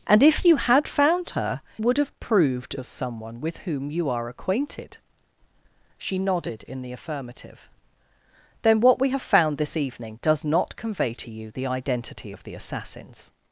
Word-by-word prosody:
"And 210 +4 +7
if 310 +1 +6
you 345 -2 +8
had 275 +1 +3
found 335 +5 +2
her - - -3 0.2
would 245 +4 +2
have 290 -1 -1
proved 135 - +1
of 130 - -6
someone 115 -1 -2
with 165 +3 -5
whom 145 -6 -5
you 165 0 -2
are 120 -2 -2
acquainted?" 190 - -4 1.0
She 190 -1 -3
nodded 180 - -2
in 130 0 -9
the 125 0 -9
affirmative. 130 -2 -10 0.9
"Then 220 -1 +5
what 250 +2 +6
we 270 0 +2
have 270 0 -2
found 160 -7 +4
this 150 +1 +5
evening 120 -6 -5
does 155 -1 +2
not 155 +4 0
convey 205 - -3
to 115 - -5
you 110 0 -10
the 130 +4 -6
identity 130 -2 -4
of - - -14
the - - -11
assassins?" - - 0
155 Hz, 170 wpm, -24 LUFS, -, 1.0 s, you